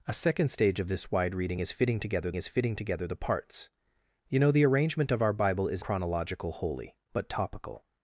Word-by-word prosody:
A - - -2
second 165 -1 +4
stage 100 -5 +3
of 95 - -2
this 95 0 -3
wide 90 -1 +1
reading 90 0 -3
is 90 - -1
fitting 120 -4 +1
together 100 -4 -2
is 90 - -4
fitting 120 -3 0
together 100 -4 -4
the - - -5
parts. - - -4 0.6
You 135 - +2
know 145 +1 +7
the 145 0 +6
arrangement 145 +1 +3
of 120 -2 +2
our 110 -2 +4
Bible 100 -2 +1
is 95 - -2
chronological 85 -5 -3
wholly, - - -6 0.2
but - - -3
topical. - - -6
105 Hz, 200 wpm, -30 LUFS, 90-130 Hz, 0.6 s, know